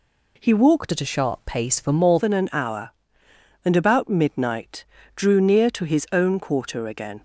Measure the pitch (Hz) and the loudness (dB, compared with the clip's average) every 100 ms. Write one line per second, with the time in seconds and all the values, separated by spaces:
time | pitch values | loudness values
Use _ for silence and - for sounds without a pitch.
0 | _ _ _ _ - 214 269 330 - 156 | _ _ _ _ 0 4 4 4 -2 -6
1 | 139 - 131 - - 127 120 - - 151 | -4 -2 -4 -4 -6 -6 -4 -4 -2 2
2 | 175 170 220 196 185 151 123 107 113 _ | 4 4 2 0 -2 -4 -6 -8 -12 _
3 | _ _ _ _ _ _ - 175 185 247 | _ _ _ _ _ _ 0 2 2 0
4 | - 185 151 - 123 113 - - - - | 0 0 0 0 -4 -4 -10 -20 -20 -20
5 | - - 196 202 190 208 233 - 160 151 | -20 -4 2 4 4 4 2 -2 -2 -2
6 | - 185 185 190 - 143 117 123 110 107 | 0 0 0 -2 -4 -6 -4 -8 -8 -10
7 | 104 104 | -12 -12